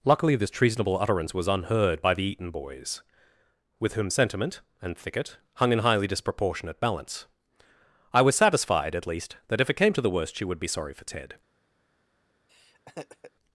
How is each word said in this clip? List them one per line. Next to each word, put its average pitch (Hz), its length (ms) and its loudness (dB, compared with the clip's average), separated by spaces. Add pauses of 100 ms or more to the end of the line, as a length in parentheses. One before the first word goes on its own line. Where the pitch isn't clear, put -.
Luckily 147 320 4
this 104 140 -2
treasonable 110 500 2
utterance 98 340 0
was 90 140 -2
unheard 98 540 0
by 92 120 4
the 95 100 0
Eton 95 260 -6
boys, 69 520 -10 (800)
with 110 140 0
whom 101 160 -2
sentiment 120 520 0 (200)
and 87 160 -8
thicket - 400 -8 (180)
hung 123 160 2
in 117 80 4
highly 107 280 2
disproportionate 95 720 -4
balance. - 480 -4 (880)
I 127 100 6
was 135 120 6
satisfied, 82 600 2
at 87 120 -4
least, 85 300 -8 (100)
that 110 140 0
if - 80 2
it 147 80 -2
came 202 160 4
to 151 80 -2
the 113 80 2
worst 87 260 -2
she - 80 -6
would 90 160 -4
be 87 80 -4
sorry 76 260 -6
for - 120 -20
Ted. - 300 -12 (2250)